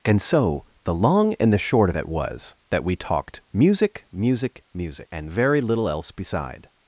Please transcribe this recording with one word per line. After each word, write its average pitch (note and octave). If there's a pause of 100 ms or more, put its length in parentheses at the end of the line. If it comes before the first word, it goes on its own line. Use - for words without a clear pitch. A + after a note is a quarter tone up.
And G#2
so F#2 (180)
the F2
long F#3+
and A2+
the G2+
short G#2+
of E2+
it E2
was - (140)
that C#2+
we F2+
talked - (100)
music, F#3+
music, A#2+ (100)
music, E2+
and D#2
very B2+
little A2+
else D#2
beside. C#2+ (180)